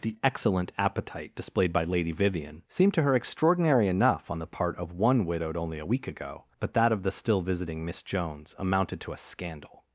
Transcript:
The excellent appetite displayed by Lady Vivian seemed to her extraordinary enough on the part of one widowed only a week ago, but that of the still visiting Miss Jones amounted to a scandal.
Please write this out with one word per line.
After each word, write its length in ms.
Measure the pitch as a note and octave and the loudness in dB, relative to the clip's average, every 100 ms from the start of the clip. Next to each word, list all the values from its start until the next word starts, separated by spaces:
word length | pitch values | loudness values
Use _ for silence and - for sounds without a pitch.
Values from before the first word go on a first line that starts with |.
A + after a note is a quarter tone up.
The 160 | A2 A2 | -4 0
excellent 480 | C3+ - A2 F#2 F2+ - | 0 2 2 2 0 0
appetite 580 | G2 - - D#2+ D#2 - | 0 -2 -6 -10 -10 -10
displayed 360 | - - F2+ | -4 2 2
by 120 | E2 | 2
Lady 280 | E2 F2+ E2 | 2 0 0
Vivian 500 | D#2+ G2+ F#2 D2 D#2+ _ | 2 0 0 -8 -14 _
seemed 260 | - G3 | 4 4
to 80 | F3 | 4
her 120 | C#3 | 2
extraordinary 720 | B2+ - - D#3+ F3 E3 C3 G2+ | 2 0 2 2 4 4 4 4
enough 440 | F#2 B2 E2+ - | 4 4 2 -4
on 80 | E2 | -8
the 80 | D#2+ | -6
part 300 | - F2 E2+ | -2 -2 -2
of 160 | E2+ | -8
one 340 | F2 A2+ C3 E2+ | 0 2 2 2
widowed 300 | E2+ D#2+ D#2+ | -2 -2 -4
only 220 | E2 D#2+ | -4 -6
a 60 | |
week 240 | D#2 C3 - | -4 -4 -4
ago, 380 | D#2+ C#2 C#2+ _ _ | -10 -10 -12 _ _
but 160 | G2+ | -2
that 180 | A#2 A2+ | 2 2
of 100 | G#2+ | 2
the 100 | F#2+ | 0
still 300 | - - G2+ | -2 0 0
visiting 440 | F2 F2+ E2+ D#2+ E2 | 2 -2 -2 -4 -6
Miss 180 | - | -6
Jones 500 | - - E2+ D2 D2+ - | -4 -4 -4 -8 -14 -6
amounted 420 | F#2+ F#2+ F#2+ F2 | 0 0 0 -4
to 120 | - | -8
a 40 | D2+ | -6
scandal. 680 | - - F2+ D2+ - - _ | -6 -6 -10 -10 -16 -20 _